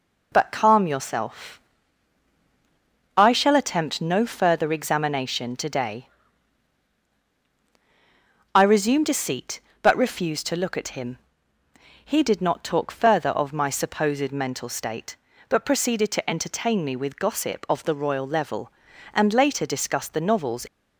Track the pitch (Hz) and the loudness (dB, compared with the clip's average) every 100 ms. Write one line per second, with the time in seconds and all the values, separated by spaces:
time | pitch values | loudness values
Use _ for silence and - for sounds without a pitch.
0 | _ _ _ - - - 214 220 180 139 | _ _ _ 2 2 2 6 6 4 -2
1 | - 123 110 - - - _ _ _ _ | -4 -4 -4 -8 -20 -20 _ _ _ _
2 | _ _ _ _ _ _ _ _ _ _ | _ _ _ _ _ _ _ _ _ _
3 | _ - 214 247 285 285 - 175 156 - | _ 4 6 6 4 4 2 -4 -4 -4
4 | 165 185 233 - 180 165 156 156 - 151 | 0 0 0 2 2 2 0 -2 -2 0
5 | 151 143 131 - 120 123 156 139 117 107 | 0 -2 -4 -6 -6 -8 -4 -4 -4 -8
6 | - _ _ _ _ _ _ _ _ _ | -16 _ _ _ _ _ _ _ _ _
7 | _ _ _ _ _ _ _ _ _ _ | _ _ _ _ _ _ _ _ _ _
8 | _ _ _ _ _ 190 196 214 208 285 | _ _ _ _ _ 4 6 6 4 2
9 | 302 277 - 127 - - _ _ - - | 2 -2 -4 -6 -8 -14 _ _ 2 4
10 | 240 - 170 151 - 170 185 - - 139 | 0 -2 -4 -4 -6 -4 -4 -6 -8 -10
11 | 123 123 _ _ _ _ _ _ - - | -10 -12 _ _ _ _ _ _ -20 -20
12 | - 294 262 196 180 - - 170 - - | -2 0 2 2 0 -2 -2 -2 -2 2
13 | 226 190 147 - 139 151 143 - 156 - | 4 4 2 -2 -2 -2 -4 -2 -6 -2
14 | 151 143 135 139 131 127 120 - 117 113 | -2 -2 -4 -4 -6 -6 -10 -8 -8 -8
15 | - - _ _ _ 226 - 277 - 233 | -12 -20 _ _ _ -2 0 -2 0 -2
16 | 214 - - 165 - - 233 214 147 127 | -2 -2 -4 -6 -6 -4 -2 -2 -2 -4
17 | 139 - 196 - 117 - - 156 - 143 | -8 -4 -4 -4 -8 -8 -4 -2 -2 -2
18 | 147 135 135 160 143 107 120 _ _ - | -2 -4 -2 -4 -4 -8 -10 _ _ -20
19 | - - 214 226 285 - 156 143 - 147 | -4 2 4 4 2 0 -4 -4 -2 -4
20 | - 156 170 220 139 120 - _ _ | -4 -4 0 0 0 -6 -10 _ _